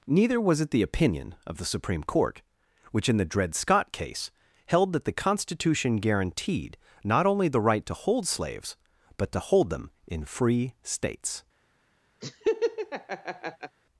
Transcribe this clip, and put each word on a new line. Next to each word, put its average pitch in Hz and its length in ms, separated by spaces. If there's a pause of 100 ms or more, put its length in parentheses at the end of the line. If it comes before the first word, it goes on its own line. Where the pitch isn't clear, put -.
Neither 233 340
was 170 200
it 151 100
the 123 100
opinion 85 540 (100)
of 82 120
the 90 80
Supreme 85 380
Court, 92 380 (500)
which 110 180
in 113 80
the 98 80
Dred 87 280
Scott - 380
case - 400 (340)
held 185 280
that 147 120
the 107 60
Constitution 160 840
guaranteed 101 800 (260)
not 127 240
only 202 200
the 131 140
right 107 240
to - 80
hold 214 340
slaves, - 480 (420)
but 98 140
to 92 80
hold 175 300
them 69 220 (160)
in 78 180
free 120 600
States. - 600 (2500)